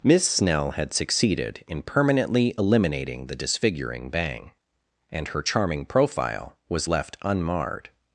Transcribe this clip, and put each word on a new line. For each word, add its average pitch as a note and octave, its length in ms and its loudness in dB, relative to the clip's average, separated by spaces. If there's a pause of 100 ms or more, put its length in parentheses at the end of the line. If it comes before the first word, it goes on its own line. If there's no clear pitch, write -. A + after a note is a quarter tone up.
Miss F3 240 6
Snell D2+ 440 2
had D2+ 240 -6
succeeded C#2 720 -2
in D#2 160 -8
permanently B2+ 720 2
eliminating D2 720 2
the C#2 80 -8
disfiguring C2 760 -4
bang, C#2+ 420 -4 (600)
and D#2 180 -6
her D2+ 140 -4
charming D#2+ 440 0
profile B1 680 -2 (140)
was E2 180 -2
left E2 360 -2
unmarred. F2 680 -2 (280)